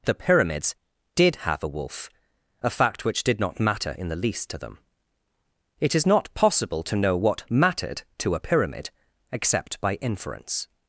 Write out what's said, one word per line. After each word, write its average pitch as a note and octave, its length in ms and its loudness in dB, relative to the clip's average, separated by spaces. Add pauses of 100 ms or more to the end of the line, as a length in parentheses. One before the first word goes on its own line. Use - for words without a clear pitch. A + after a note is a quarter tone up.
The A2 100 2
Pyramids F2+ 580 2 (420)
did F3 220 6 (100)
have D2+ 140 -2
a E2 60 -4
Wolf C#2+ 420 -8 (540)
a B2 60 0
fact - 340 0
which A2+ 200 -2
did A2+ 160 2
not F#2+ 200 -2
matter G#2 380 0
in F#2 100 -6
the E2 80 -2
least G2 320 -4
to - 100 -10
them. A1+ 200 -12 (1000)
It D3+ 160 0
is D#3 100 2
not G3 300 4
possible E2 480 2
to - 120 -4
know G2 220 4
what G2+ 320 0
"mattered" E3 540 0 (160)
to F2+ 160 0
a D#2+ 40 -6
Pyramid - 520 -2 (420)
except - 480 -4
by G2 160 0
inference. - 720 -6 (220)